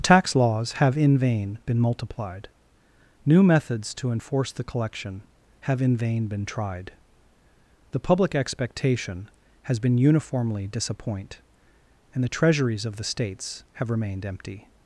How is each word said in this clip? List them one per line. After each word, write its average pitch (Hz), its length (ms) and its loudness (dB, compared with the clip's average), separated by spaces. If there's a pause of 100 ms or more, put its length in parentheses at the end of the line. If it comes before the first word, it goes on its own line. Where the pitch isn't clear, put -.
Tax - 340 6
laws 117 380 2
have 135 240 2
in 143 200 6
vain 110 500 0
been 120 120 2
multiplied; 113 680 -4 (760)
new 165 200 6
methods 143 520 2
to 127 160 -4
enforce 123 400 -4
the - 120 -10
collection 104 600 -8 (380)
have 131 200 -2
in 127 140 4
vain 113 320 -2
been 101 180 -4
tried; 95 480 -8 (1000)
the 135 80 -4
public 180 340 2
expectation 123 960 -4 (340)
has 120 160 -2
been 123 200 2
uniformly 123 680 2
disappoint, 104 760 -8 (760)
and 127 80 0
the 123 60 -2
treasuries 131 560 2
of 110 100 -6
the 110 80 -10
States - 600 -8 (100)
have 117 180 -6
remained 101 340 -4
empty. 98 460 -12 (140)